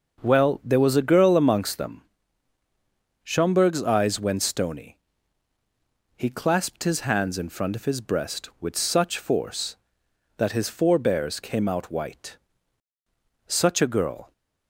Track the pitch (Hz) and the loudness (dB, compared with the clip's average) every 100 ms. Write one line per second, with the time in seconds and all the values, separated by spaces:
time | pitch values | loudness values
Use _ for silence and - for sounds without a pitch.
0 | _ _ 117 135 139 - 123 127 135 135 | _ _ 2 4 4 -2 0 2 4 2
1 | 135 175 190 175 139 104 95 - 64 55 | 4 4 6 4 4 2 -2 -6 -10 -10
2 | _ _ _ _ _ _ _ _ _ _ | _ _ _ _ _ _ _ _ _ _
3 | _ _ - - 170 185 185 160 117 107 | _ _ -4 0 2 4 2 2 0 2
4 | 104 101 104 98 - - 87 73 - _ | 2 0 -2 -2 -2 -2 -4 -4 -14 _
5 | _ _ _ _ _ _ _ _ _ _ | _ _ _ _ _ _ _ _ _ _
6 | _ _ 123 - 165 175 - _ 170 160 | _ _ -6 -2 0 0 -2 _ -4 -4
7 | 139 104 95 92 85 - 95 113 - 135 | 0 0 0 -4 -8 -6 -4 -4 -4 -6
8 | 107 90 73 - - _ 85 - - 170 | -4 -4 -4 -10 -14 _ -8 -4 0 0
9 | 170 - - 110 58 - - - _ _ | 0 -4 -2 -4 -2 -8 -10 -12 _ _
10 | _ _ _ - 107 113 107 - 165 170 | _ _ _ -4 -2 -2 -6 -2 2 2
11 | 117 87 73 - - 113 101 90 - 82 | 2 0 -4 -8 -6 -4 -2 -4 -6 -8
12 | 73 - - - _ _ _ _ _ _ | -8 -12 -20 -20 _ _ _ _ _ _
13 | _ _ _ _ _ - 175 - 135 113 | _ _ _ _ _ 0 0 2 0 0
14 | 80 58 - _ _ _ | -2 -6 -18 _ _ _